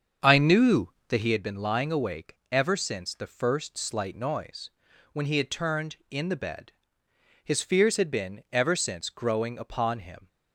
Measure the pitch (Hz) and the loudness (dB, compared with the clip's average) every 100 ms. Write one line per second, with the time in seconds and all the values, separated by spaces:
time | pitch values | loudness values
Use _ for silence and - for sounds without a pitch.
0 | _ _ 139 139 151 196 254 175 87 _ | _ _ 6 6 8 8 8 4 0 _
1 | _ 120 113 110 104 101 104 113 147 160 | _ 0 2 0 -2 -4 -2 -2 -2 -2
2 | 110 80 - _ _ 131 139 196 - 101 | -2 -6 -12 _ _ 0 0 -2 -4 -6
3 | 90 - 101 _ 123 143 - - - 113 | -10 -10 -12 _ 0 0 -6 -10 -6 -4
4 | 95 90 131 139 85 - - _ _ _ | -4 -6 -6 -6 -8 -16 -16 _ _ _
5 | _ 151 143 151 139 - 165 156 156 - | _ -6 0 0 -2 -4 -2 -2 -6 -12
6 | _ 139 175 156 90 78 - _ _ _ | _ -6 -4 -4 -4 -8 -16 _ _ _
7 | _ _ _ _ - 147 - 185 214 214 | _ _ _ _ -4 -4 2 4 4 2
8 | 170 123 92 104 _ 123 131 180 - 87 | -2 -2 -4 -10 _ 0 2 0 -2 -6
9 | - - 120 110 117 120 113 - 117 117 | -10 -6 -2 0 -2 -6 -10 -2 -2 -2
10 | 85 87 98 _ _ | -10 -18 -20 _ _